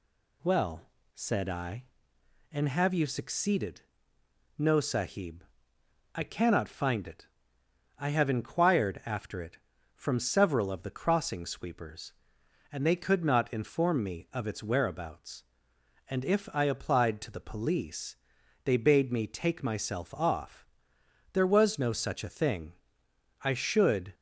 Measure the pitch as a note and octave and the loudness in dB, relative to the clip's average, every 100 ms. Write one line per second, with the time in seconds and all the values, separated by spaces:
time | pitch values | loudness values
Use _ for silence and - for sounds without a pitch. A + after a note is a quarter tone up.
0 | _ _ _ _ E3+ F#3 F#2+ D#2+ - _ | _ _ _ _ 0 0 0 -6 -14 _
1 | _ - - G#2 F#2 F2 F2 A2 - _ | _ -14 -2 -2 0 -4 -6 -8 -12 _
2 | _ _ _ _ _ C#3+ D3 C#3 F#3 F3+ | _ _ _ _ _ -4 -2 2 0 2
3 | D3 - C3+ - G3+ G3+ G2+ - _ _ | -2 -4 -6 -4 -2 -2 -2 -8 _ _
4 | _ _ _ _ _ - D3+ D#3 - A#2 | _ _ _ _ _ -2 4 4 2 -2
5 | F2+ - F2+ E2+ - _ _ _ _ _ | -2 -6 -10 -12 -20 _ _ _ _ _
6 | _ - D#3+ - A#3 F3 G#2 - C#3 A2+ | _ -10 -8 0 2 2 0 -2 0 0
7 | E2+ - - _ _ _ _ _ _ - | -4 -16 -20 _ _ _ _ _ _ -8
8 | C#3+ D3+ C#3 B2 - - F3 F3 G2+ - | -2 2 2 2 -2 4 4 4 2 -2
9 | - G#2 - F#2 E2+ - _ _ _ _ | -6 -6 -4 -8 -8 -14 _ _ _ _
10 | - B2+ - G3 G3 C3+ G2 F#2+ F#2+ - | -2 -2 0 2 4 4 0 -4 -8 -4
11 | - E3 - F#2 E2+ - F2 E2 D#2+ D#2+ | 0 0 0 -8 -8 -8 -10 -10 -14 -14
12 | - _ _ _ _ _ _ C#3+ D3 F3+ | -18 _ _ _ _ _ _ -2 0 0
13 | - F#3+ D#3+ B2 A#2 A2 G#2+ - F3 D3+ | 0 0 4 2 2 -6 -6 0 2 2
14 | G2+ E2+ - C3 G#2+ - G#2+ C3 A2+ F2 | -2 -6 -8 -6 -6 -6 -2 0 0 -2
15 | D#2+ D2+ - - _ _ _ _ _ _ | -10 -12 -18 -18 _ _ _ _ _ _
16 | - C3 C3 G3+ - D3 D3 C3 - C3+ | -6 -4 0 -2 0 0 0 0 2 2
17 | A#2 G#2 - F#2 - G#2+ A#2+ F3 D#2+ - | 2 0 -10 -12 -8 -4 -2 -2 -4 -10
18 | - - _ _ _ _ - B2+ A2+ C#3+ | -12 -16 _ _ _ _ 0 4 6 6
19 | C3 A#2+ A2 - E3+ E3 B2+ G#2+ - F#2 | 4 -2 -2 -2 -4 -2 -4 -4 -4 -6
20 | E2 - E3 F2+ C#2 - _ _ _ _ | -8 -2 0 0 -6 -18 _ _ _ _
21 | _ _ _ F#3+ F#3 G#3 G#3+ G#3+ B2 A2 | _ _ _ 0 4 6 4 2 0 0
22 | A2 F#2 G#2+ - D3+ F#2 D#2+ - _ _ | -4 -4 -8 0 0 0 -6 -16 _ _
23 | _ _ _ _ C3+ B2+ - G#3+ F3+ G2+ | _ _ _ _ -4 -2 0 4 4 2
24 | F#2 - | -4 -16